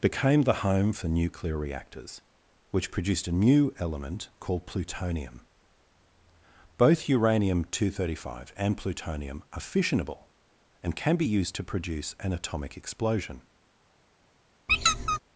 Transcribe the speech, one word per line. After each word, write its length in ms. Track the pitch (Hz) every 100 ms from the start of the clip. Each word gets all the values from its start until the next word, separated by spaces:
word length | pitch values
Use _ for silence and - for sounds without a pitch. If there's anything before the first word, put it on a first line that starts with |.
became 400 | 98 - 135 147
the 200 | 131 -
home 260 | 98 95 104
for 160 | 104 85
nuclear 480 | 82 85 - 85
reactors 640 | 78 73 67 - 69 60 - _ _ _ _ _
which 200 | 95 -
produced 360 | - 87 90 -
a 100 | 87
new 360 | 110 147 143 -
element 500 | 85 76 71 95 - _
called 260 | - 90
plutonium. 800 | - 98 87 - 90 82 65 62 - _ _ _ _ _ _ _ _ _ _ - - -
Both 320 | 123 170 -
uranium 560 | 131 110 110 101 90
two 200 | 78 -
hundred 100 | 101
thirty 340 | 98 87 78 65
five 240 | 60 65 -
and 200 | 101 104
plutonium 680 | 98 87 - 76 71 71 -
are 60 | 85
fissionable 640 | - 190 180 113 73 - - _ _ _ _ _
and 140 | 87
can 220 | - 147 165
be 80 |
used 320 | 135 104 87
to 80 | -
produce 520 | 95 98 87 80 - -
an 100 | 95
atomic 460 | 90 - 80 71 -
explosion. 640 | - - 113 110 - 64 _ _ _ _ _ _ _ _ _ _ _ _ - 1077 1077 1077 - 1077 _